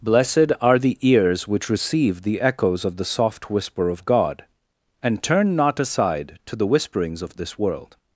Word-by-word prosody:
Blessed 130 +7 +4
are 125 +1 +5
the 130 -1 0
ears 95 -9 +3
which 105 +2 -3
receive 105 - 0
the 105 +1 -3
echoes 95 -9 0
of 95 -3 -4
the 95 - -5
soft 110 +1 -2
whisper 100 -3 -2
of 90 0 -5
God, - - 0 0.6
and 115 -4 -1
turn 190 +4 +2
not 145 -2 +1
aside 140 -3 -2
to - - -9
the - - -1
whisperings 85 0 -1
of 90 - -11
this - - -9
world. - - -5
110 Hz, 175 wpm, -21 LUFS, 95-130 Hz, 0.6 s, are